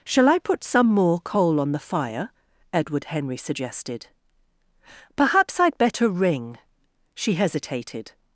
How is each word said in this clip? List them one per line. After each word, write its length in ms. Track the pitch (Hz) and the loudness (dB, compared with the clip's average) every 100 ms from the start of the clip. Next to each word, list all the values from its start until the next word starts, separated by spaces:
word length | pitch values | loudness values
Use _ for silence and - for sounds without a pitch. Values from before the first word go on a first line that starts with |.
"Shall 240 | - - 262 | 0 4 4
I 120 | 359 | 4
put 240 | - 370 | 0 -4
some 240 | - 247 240 | 0 2 4
more 320 | 202 175 170 | 4 4 2
coal 400 | - 208 175 151 | -2 0 2 2
on 120 | 143 | 0
the 80 | 143 | -4
fire?" 520 | - 170 127 113 208 _ _ _ _ | -4 -4 -4 -6 -8 _ _ _ _
Edward 320 | 175 151 147 | -4 -2 -6
Henry 320 | - 160 139 127 | -4 -6 -6 -8
suggested. 720 | - 131 127 - - 120 - _ _ _ _ _ _ _ _ - _ | -8 -8 -8 -10 -12 -12 -14 _ _ _ _ _ _ _ _ -20 _
"Perhaps 440 | - 285 381 381 - | 0 2 4 2 2
I'd 180 | 349 - | 2 4
better 320 | 240 - 233 | 0 2 -2
ring," 480 | 180 185 139 117 120 _ _ _ _ _ | 2 0 0 -6 -16 _ _ _ _ _
she 200 | - - | -6 -4
hesitated. 800 | 170 196 151 - 127 - 117 107 _ _ | 0 0 -2 -6 -8 -8 -12 -14 _ _